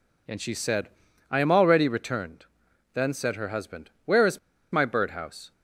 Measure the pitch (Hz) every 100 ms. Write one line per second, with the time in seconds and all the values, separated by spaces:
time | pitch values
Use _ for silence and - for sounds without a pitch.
0 | _ _ - 104 - 110 - 107 - _
1 | _ _ _ 135 147 185 175 165 147 117
2 | - 123 87 80 _ _ _ _ _ 123
3 | 135 139 127 104 101 107 92 85 - _
4 | - 220 208 - _ _ _ 160 131 113
5 | 98 87 80 - - _